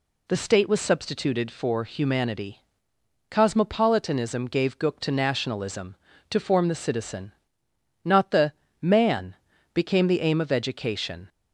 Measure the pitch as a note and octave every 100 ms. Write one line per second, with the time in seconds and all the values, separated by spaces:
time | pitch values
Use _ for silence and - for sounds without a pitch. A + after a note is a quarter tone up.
0 | _ _ - F3 - G#3 G3+ G#3 - E3+
1 | - C#3 D3 A#2 A#2 - C3 A2+ A2+ -
2 | C#3 C3 A#2+ G#2+ G2+ - _ _ _ _
3 | _ _ _ - A3 A3 G#3 - A3 A3
4 | - C#3 A#2 B2 B2 C3+ C3 - D3+ -
5 | - C3+ C3+ C3+ C3 G#2+ G2 G2+ F#2 -
6 | _ _ _ G#3 - F#3 F3 E3 - A#2
7 | - G2 G2 _ _ _ _ _ _ _
8 | E3 G3 F#3+ F3+ D3 _ _ _ E3 G#3+
9 | A3+ A2+ F#2 - _ _ _ - E3+ F#3+
10 | F3+ F3+ D#3+ D#3 D#3 B2+ B2 - B2 G#2
11 | - F2 F#2 _ _